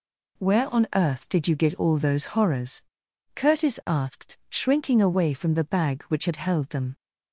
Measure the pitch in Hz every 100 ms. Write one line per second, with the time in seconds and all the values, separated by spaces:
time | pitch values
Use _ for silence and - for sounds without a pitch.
0 | _ _ _ _ 190 214 269 240 220 196
1 | 160 135 - 180 160 147 156 180 175 156
2 | 143 143 - 220 202 131 127 - _ _
3 | _ _ _ - 294 311 302 - - 151
4 | 135 - - - _ - - 294 285 233
5 | 196 185 165 139 165 156 156 185 156 139
6 | - 151 - 156 170 170 139 139 127 131
7 | _ _ _